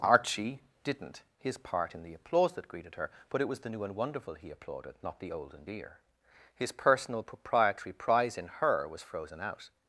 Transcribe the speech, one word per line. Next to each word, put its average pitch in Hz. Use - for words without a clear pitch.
Archie 120
didn't 113
his 131
part 85
in 85
the 82
applause 104
that -
greeted 87
her, 80
but 131
it 139
was 131
the 120
new 110
and 98
wonderful 120
he 76
applauded, 67
not 90
the 87
old 73
and 73
dear. 98
His 123
personal, 127
proprietary 104
prize 120
in 87
her 87
was 80
frozen 80
out. -